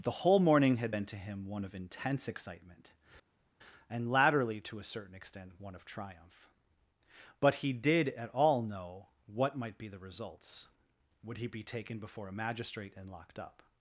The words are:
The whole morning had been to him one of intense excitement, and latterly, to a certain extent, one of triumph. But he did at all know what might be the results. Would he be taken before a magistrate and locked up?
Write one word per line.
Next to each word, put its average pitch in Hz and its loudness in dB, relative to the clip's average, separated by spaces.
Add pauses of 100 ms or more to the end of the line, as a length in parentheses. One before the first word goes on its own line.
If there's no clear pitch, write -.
The 120 2
whole 190 6
morning 147 8
had 113 -2
been 104 -2
to 104 -10
him 98 -6
one 101 -4
of 95 -10
intense 117 -4
excitement, 87 -12 (960)
and 120 -2
latterly, 131 6
to 110 -10
a 101 -12
certain 95 -10
extent, 95 -14
one 98 -12
of - -16
triumph. 92 -12 (920)
But 143 6
he 139 -2
did 143 4
at 117 -8
all 139 6
know 95 -8 (200)
what 131 -2
might 113 -6
be 110 -10
the 95 -14
results. 92 -12 (560)
Would 110 -10
he 117 -6
be 110 -8
taken 113 -8
before 101 -10
a 92 -10
magistrate 110 -6
and 95 -14
locked 82 -16
up? 82 -14 (180)